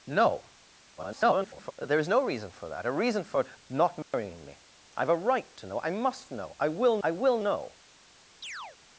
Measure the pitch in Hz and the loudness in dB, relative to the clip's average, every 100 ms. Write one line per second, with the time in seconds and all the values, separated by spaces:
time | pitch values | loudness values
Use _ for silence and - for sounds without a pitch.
0 | - 156 214 90 - - - - - - | 0 4 4 2 -10 -20 -20 -20 -20 -12
1 | 92 107 202 120 196 - - - 131 151 | -10 2 4 4 0 -8 -14 -10 0 2
2 | 151 233 254 123 104 - 85 76 107 143 | 4 2 2 -4 -6 -10 -10 -4 -2 0
3 | 240 208 165 - 127 - - 135 170 - | 0 0 0 0 -2 -6 -6 2 2 2
4 | 151 127 101 85 71 71 - - - - | -4 -4 -4 -10 -16 -18 -20 -20 -10 -2
5 | 135 170 202 254 - - 98 104 160 196 | 2 2 2 0 -2 -14 -6 -4 -4 -2
6 | 254 240 - 117 92 - 151 165 247 214 | -2 -4 -12 -10 -8 -2 -2 2 2 4
7 | 165 170 262 233 202 123 62 - - - | 0 2 2 2 0 0 -4 -14 -20 -20
8 | - - - - 1017 - 880 - - | -20 -20 -20 -18 -14 -12 -14 -18 -20